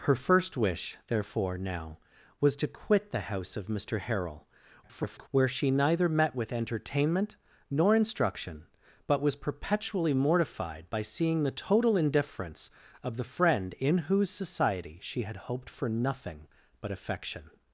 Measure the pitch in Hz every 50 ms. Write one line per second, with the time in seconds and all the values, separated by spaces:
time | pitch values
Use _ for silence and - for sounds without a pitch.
0 | - - 135 123 - - 185 185 180 - - 135 113 95 87 - - - - -
1 | _ _ 120 107 101 - - 117 98 92 92 92 95 95 90 85 80 80 80 -
2 | _ _ _ - - - _ _ 143 143 131 - - 135 - - - - 214 196
3 | - - - 107 - - 104 95 90 - - 110 92 101 110 101 - - 113 104
4 | - - 117 98 90 82 76 76 _ _ _ _ _ - - - _ - - -
5 | - - - - - - - 135 131 127 127 - 147 135 135 139 139 147 170 165
6 | 180 170 156 156 156 151 - 127 113 - 127 120 117 - 117 107 - - - 143
7 | 143 156 165 185 208 202 - _ _ _ _ _ _ _ 139 143 170 202 220 226
8 | 220 220 - - 127 95 - - - 92 78 76 80 _ _ _ _ - - _
9 | _ - 143 135 143 147 135 - - 151 131 - - - 208 208 - - - 190
10 | 165 160 139 131 139 147 170 180 160 - - - 90 82 78 80 85 _ - 110
11 | 107 - - - 165 165 160 160 147 135 131 - - - 196 226 226 233 214 185
12 | 156 147 139 147 143 - - - 95 80 82 - - - - - - - - -
13 | - 127 113 117 117 - - - 180 170 143 104 92 92 - - 131 139 170 185
14 | 143 160 196 196 202 185 - - 196 - - - 151 113 98 92 82 80 80 87
15 | - - - 131 107 95 101 92 - - 127 131 127 - - - 139 117 110 113
16 | 123 135 131 - - 92 78 76 78 _ _ _ _ _ _ _ - 104 98 -
17 | - - 98 90 - - - 87 76 76 - _ _ _